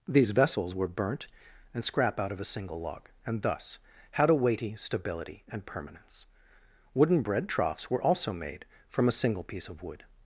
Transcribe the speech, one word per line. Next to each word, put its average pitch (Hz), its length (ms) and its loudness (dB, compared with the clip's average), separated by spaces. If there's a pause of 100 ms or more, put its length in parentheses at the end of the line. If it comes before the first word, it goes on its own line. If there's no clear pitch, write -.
These 131 240 6
vessels 101 440 2
were 95 120 0
burnt 101 400 -4 (460)
and 117 120 -6
scrap - 340 0
out 98 120 -2
of 95 80 -8
a 98 60 -6
single 87 360 -8
log, - 280 -8 (160)
and 113 160 -2
thus - 380 -4 (320)
had 151 180 4
a 165 60 8
weighty 117 400 0
stability 90 760 -6
and 104 160 -8
permanence. - 600 -12 (680)
Wooden 156 280 6
bread 107 260 -2
troughs - 420 -2
were 127 120 0
also 139 320 2
made 80 320 -8 (240)
from 127 180 2
a 120 60 4
single 104 300 0
piece - 260 -10
of 85 140 -12
wood. 78 200 -10 (220)